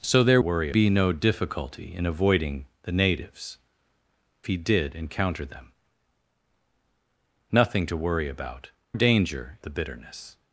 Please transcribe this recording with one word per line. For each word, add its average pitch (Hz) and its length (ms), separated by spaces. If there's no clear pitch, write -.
So, 127 220
there 127 180
worry 82 320
be 107 200
no 95 220
difficulty 82 800
in 90 140
avoiding 80 600
the 90 80
natives, - 640
he 95 100
did 85 380
encounter 80 500
them. 64 280
Nothing 110 360
to 85 100
worry 82 320
about, 67 420
danger 104 720
the - 80
bitterness. - 680